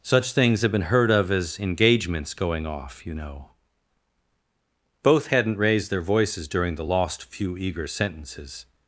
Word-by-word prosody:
"Such 130 -1 +2
things 120 -5 +3
have 115 -2 +2
been 105 -3 0
heard 120 +5 +3
of 100 -3 +3
as 90 -2 -2
engagements 95 -5 +1
going 85 -4 -4
off, 70 -4 -11
you 85 - -9
know." 75 -3 -13 1.5
Both 150 +1 +4
hadn't 110 -5 +1
raised 105 -1 +1
their 95 -2 -2
voices 100 -2 -1
during 90 0 -2
the 80 - -8
lost 90 -1 -2
few 90 -3 -7
eager 90 -5 -6
sentences. 75 - -7
95 Hz, 155 wpm, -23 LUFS, 80-110 Hz, 1.5 s, Both